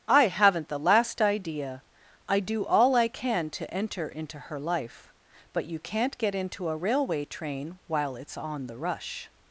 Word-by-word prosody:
"I 270 Hz, +2 st, +8 dB
haven't 185 Hz, -4 st, +5 dB
the 145 Hz, -, -3 dB
last 220 Hz, +9 st, +4 dB
idea. 155 Hz, -11 st, -1 dB, 0.4 s
I 195 Hz, -, +3 dB
do 215 Hz, +2 st, -2 dB
all 250 Hz, +3 st, +6 dB
I 235 Hz, -1 st, +6 dB
can 230 Hz, -9 st, -2 dB
to -, -, -7 dB
enter 190 Hz, -4 st, -3 dB
into 155 Hz, -1 st, -9 dB
her 150 Hz, -1 st, -8 dB
life, 150 Hz, -5 st, -4 dB, 0.4 s
but -, -, -1 dB
you 165 Hz, 0 st, -6 dB
can't 225 Hz, -, -2 dB
get 210 Hz, -4 st, 0 dB
into 185 Hz, -2 st, -3 dB
a 155 Hz, -, -2 dB
railway 210 Hz, -, 0 dB
train 150 Hz, +4 st, -7 dB
while 150 Hz, -4 st, -1 dB
it's 135 Hz, +4 st, -10 dB
on 150 Hz, -4 st, -6 dB
the 115 Hz, -1 st, -11 dB
rush." 170 Hz, +5 st, -5 dB
175 Hz, 175 wpm, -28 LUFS, 150-215 Hz, 0.4 s, I